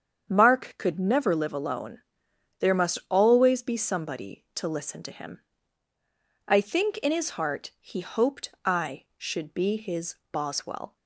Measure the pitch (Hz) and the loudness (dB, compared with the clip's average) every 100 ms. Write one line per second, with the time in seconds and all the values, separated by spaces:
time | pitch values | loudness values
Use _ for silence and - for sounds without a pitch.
0 | _ _ _ 196 233 262 - - 185 165 | _ _ _ 6 6 6 -2 -4 -4 0
1 | 185 269 247 165 151 143 143 127 107 - | 0 2 2 0 -2 -4 -4 -6 -8 -14
2 | _ _ _ _ _ _ 180 185 175 - | _ _ _ _ _ _ 2 2 0 -2
3 | _ 185 214 240 254 254 - 233 - 180 | _ 4 6 8 6 4 -2 -4 -4 -4
4 | 156 135 98 - _ - 170 151 - 160 | -4 -8 -10 -14 _ -8 -4 -4 -6 -12
5 | 165 - - - _ _ _ _ _ _ | -14 -14 -16 -16 _ _ _ _ _ _
6 | _ _ _ _ - 202 202 330 415 - | _ _ _ _ 2 2 4 0 0 0
7 | 285 330 311 - 156 139 - _ - 185 | -2 -2 -4 -4 -4 -4 -8 _ -10 -10
8 | 170 - 254 269 - _ - 180 151 135 | -6 0 0 0 -14 _ -2 -2 -4 -10
9 | _ _ - 175 156 - 190 214 214 170 | _ _ -6 -6 -6 -2 0 -2 -4 -6
10 | 170 - _ 151 147 - - - - _ | -6 -14 _ -6 -4 -6 -8 -10 -10 _